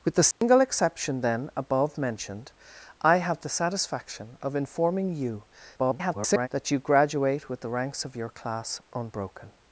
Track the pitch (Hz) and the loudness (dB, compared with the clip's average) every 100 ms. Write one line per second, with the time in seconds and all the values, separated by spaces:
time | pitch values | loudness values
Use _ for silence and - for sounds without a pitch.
0 | - 180 165 - 233 254 262 - 170 - | 0 2 2 2 6 6 6 2 0 0
1 | - 135 120 117 139 - 135 131 151 - | -4 0 0 0 -2 -6 0 2 2 0
2 | 131 110 - 101 135 _ - - - - | -4 -4 -10 -12 -14 _ -20 -20 -20 0
3 | 156 180 175 165 143 - 175 190 - 131 | 4 4 2 -4 -6 -2 -2 -2 -4 -6
4 | - - 107 131 139 143 139 - 170 190 | -8 -14 -14 -8 -4 -4 -4 0 0 0
5 | 190 160 127 107 - - - - 127 131 | -2 -2 -4 -4 -12 -20 -20 -2 0 0
6 | 185 101 107 202 123 143 - 139 139 139 | -4 -2 0 0 2 -4 0 -2 4 6
7 | 147 151 135 143 - 127 117 123 131 139 | 6 2 0 0 -6 -8 -4 -4 -4 -6
8 | 135 127 113 - 120 113 113 - _ 123 | -10 -8 -8 -8 -8 -6 -8 -12 _ -8
9 | 113 107 98 - 101 _ _ | -6 -6 -8 -10 -20 _ _